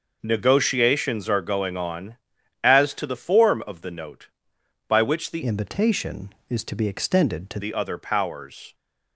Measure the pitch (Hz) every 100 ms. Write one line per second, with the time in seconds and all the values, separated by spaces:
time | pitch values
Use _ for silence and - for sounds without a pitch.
0 | _ _ 113 110 123 139 - 123 120 147
1 | - 113 95 101 87 98 95 90 87 85
2 | 95 - _ _ _ _ 123 135 143 -
3 | 131 127 - 202 226 127 - 85 90 85
4 | 78 69 - _ _ _ _ _ _ 110
5 | 113 160 - 170 131 104 101 - 226 -
6 | 78 78 101 _ _ 117 - 107 107 98
7 | - 185 139 85 92 98 101 104 95 87
8 | - 107 95 73 69 - - _ _ _
9 | _